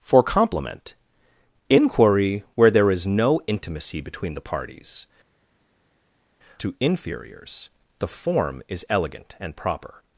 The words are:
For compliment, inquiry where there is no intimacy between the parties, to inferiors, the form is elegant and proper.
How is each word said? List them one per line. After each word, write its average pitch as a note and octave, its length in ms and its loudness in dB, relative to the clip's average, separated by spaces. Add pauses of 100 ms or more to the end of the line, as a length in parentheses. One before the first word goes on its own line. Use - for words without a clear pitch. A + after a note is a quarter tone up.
For B2+ 220 6
compliment, - 720 -4 (720)
inquiry G#2 760 4 (120)
where A2+ 160 8
there G2+ 200 4
is F2+ 160 -2
no A2+ 400 0
intimacy D#2+ 540 -8
between D#2+ 320 -10
the C#2+ 80 -10
parties, - 640 -10 (1500)
to - 220 -6
inferiors, C#2 880 -6 (320)
the - 80 -4
form D2+ 600 -4
is F#2 220 -8
elegant E2 500 -4
and E2+ 160 -10
proper. - 480 -8 (140)